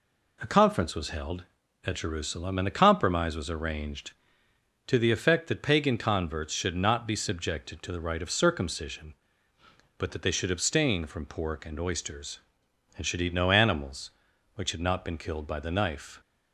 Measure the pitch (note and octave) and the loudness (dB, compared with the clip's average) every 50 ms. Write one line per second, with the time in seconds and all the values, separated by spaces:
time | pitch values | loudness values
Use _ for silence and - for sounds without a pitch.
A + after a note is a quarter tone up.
0 | _ _ _ _ _ _ _ _ - - - G3+ G#3+ G3+ G#3 - F2 - - E2+ | _ _ _ _ _ _ _ _ -8 2 6 6 6 6 4 0 -2 -2 -2 -6
1 | D#2 - - D#2 C#2+ D2 F2 F2+ F2+ _ _ _ _ _ _ _ - - F2 - | -6 -6 -6 -6 -4 -6 -6 -8 -8 _ _ _ _ _ _ _ -6 -6 -4 -4
2 | - E2 D#2+ D#2 D2+ - - F2 E2+ F#2+ F#2+ F#2 F#2 G2 - - F#3 G3+ G3+ F#3 | -4 -4 -4 -4 -4 -6 -6 -6 -4 -2 -2 0 0 -2 2 6 6 6 8 6
3 | - F#2+ F2 E2+ E2+ E2 D2+ D#2+ D2 E2+ E2 D#2 D#2+ D#2+ D#2 D2+ D2+ D2 D2 - | 4 2 4 2 0 0 -2 -4 -6 -6 -6 -4 -4 -4 -4 -4 -6 -6 -8 -10
4 | - - - _ _ _ _ _ _ _ _ _ _ _ _ _ _ - - A#2+ | -12 -16 -20 _ _ _ _ _ _ _ _ _ _ _ _ _ _ 0 2 4
5 | A2+ A#2 A2+ G2+ - E3 E3 E3 E3 - A2 - - - D3 D#3 C#3+ C#3+ A#2+ G#2 | 4 4 2 4 4 4 4 4 2 -4 -6 -4 2 2 2 4 4 2 0 2
6 | - A2 G#2 F#2+ F2+ D#2 D#2+ D#2 D#2+ - - - - F#2+ D#2+ F2+ F#2+ G#2+ A#2+ A2+ | 2 2 2 2 0 -2 -4 -6 -4 -4 -6 -2 -2 -2 0 2 4 4 4 2
7 | A2+ A2 G#2+ - - - G2 E2+ - F#2+ E2 D#2 - - F2 E2 - - F2+ E2+ | 0 -4 -4 -4 -2 -4 -4 -4 -4 -4 -4 -4 -8 -12 -14 -12 -10 -8 -8 -4
8 | D#2+ E2+ E2 D#2+ F2+ - - - E3+ F3 E3+ - F#2+ D#2+ - - D#2+ C#2 - - | -4 -4 -4 -4 -4 -4 0 2 2 2 2 2 -4 -4 -4 -6 -8 -10 -10 -12
9 | D#2 D#2 - _ _ _ _ _ _ _ _ _ - - - - _ _ _ _ | -14 -18 -20 _ _ _ _ _ _ _ _ _ -20 -20 -20 -20 _ _ _ _
10 | F#2+ - - - - F#2+ F2 - - F2+ F2+ F2 - - - D#3+ D#3 C3+ G#2 F2 | -4 -4 -4 -2 -2 0 0 0 0 -2 -2 0 -2 2 2 4 4 4 2 0
11 | D#2+ D2+ - F2 D2+ - - - D#2+ D#2+ D#2+ D2+ - D#2+ D#2 D#2 E2+ F2+ F2 - | -2 -6 -6 -10 -10 -8 -6 -4 -4 -4 -4 -6 -8 -10 -6 -4 -2 -2 -2 -2
12 | - - D2+ D2 D2+ - - - _ _ _ _ _ _ _ _ _ _ _ - | -6 -8 -12 -10 -12 -12 -14 -14 _ _ _ _ _ _ _ _ _ _ _ -6
13 | E2 - - F2 F2 F2+ E2+ F2+ F2+ F2+ F#2+ G#2 A2+ A2 F2+ D2+ C#2 C2+ C#2 - | -6 -4 -2 0 -2 0 2 2 6 8 8 8 8 6 4 0 -2 -8 -10 -12
14 | - - _ _ _ _ _ _ _ _ _ - F#2 - - E2 E2+ F2+ F#2 F#2+ | -14 -14 _ _ _ _ _ _ _ _ _ -6 -6 -6 -4 -2 0 0 0 0
15 | - F#2 E2+ D2+ - - D#2 D#2 D2+ D2+ D#2 D2 D2 E2 E2+ G2 G#2 F2 D2 D2 | -2 -6 -8 -6 -6 -6 -6 -6 -6 -6 -8 -6 -4 0 0 2 2 0 -2 -6
16 | - - - - _ _ _ _ _ _ | -12 -18 -18 -20 _ _ _ _ _ _